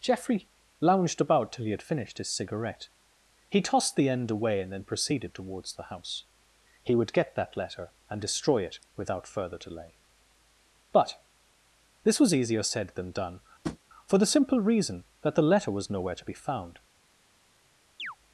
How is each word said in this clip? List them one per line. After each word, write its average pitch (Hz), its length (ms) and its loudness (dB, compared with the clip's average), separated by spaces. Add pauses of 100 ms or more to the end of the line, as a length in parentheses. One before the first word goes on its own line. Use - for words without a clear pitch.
Geoffrey - 480 0 (300)
lounged 180 420 4
about 143 300 4
till 120 140 -8
he 107 60 0
had 98 120 -4
finished 139 340 -6
his - 180 -6
cigarette. 107 540 -6 (600)
He 202 120 4
tossed - 340 0
the 139 140 4
end 123 220 0
away 107 280 2
and 95 140 -6
then 98 100 -8
proceeded 110 520 -4
towards 95 400 -10
the - 160 -14
house. - 360 -10 (580)
He 120 120 2
would 117 180 2
get - 220 0
that - 220 -4
letter 90 340 -8 (180)
and 104 120 -8
destroy 107 420 0
it - 160 -8 (160)
without 95 320 -6
further 90 300 -6
delay. 82 400 -16 (960)
But - 280 2 (840)
this - 160 4
was 220 140 6
easier 117 300 2
said 101 320 -4
than 92 160 -8
done, 90 300 -6 (640)
for 196 100 4
the 202 100 6
simple 269 320 4
reason 190 460 0 (180)
that 156 120 -2
the 165 80 4
letter 175 280 4
was 98 200 -4
nowhere 92 240 -4
to - 100 -16
be 120 80 -10
found. 101 460 -8 (1500)